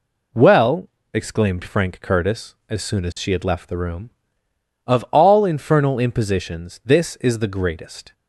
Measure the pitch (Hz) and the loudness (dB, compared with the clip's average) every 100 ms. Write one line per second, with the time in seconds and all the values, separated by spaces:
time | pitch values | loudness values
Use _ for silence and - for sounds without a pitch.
0 | _ _ _ 113 156 165 117 170 - _ | _ _ _ 4 6 6 4 -2 -8 _
1 | _ 113 - - 104 90 - 107 92 - | _ -6 -4 0 0 -2 -4 -2 -2 -6
2 | - 92 85 110 - _ _ 107 - 104 | -2 0 0 -4 -10 _ _ -8 -4 -4
3 | 87 - - 92 95 87 - 87 87 85 | -4 -6 -4 -2 -2 -4 -6 -6 -6 -8
4 | 117 _ _ _ _ _ _ _ - 123 | -12 _ _ _ _ _ _ _ -2 -2
5 | - 143 180 208 202 151 - 156 139 123 | 2 4 6 4 2 -4 0 2 2 0
6 | 123 123 104 95 - 85 85 - 113 156 | -2 -2 -2 -2 -4 -12 -12 -16 2 2
7 | 165 - 127 113 110 95 90 78 - - | 2 -4 -2 -2 -4 -2 -4 -4 -14 -20
8 | - _ | -20 _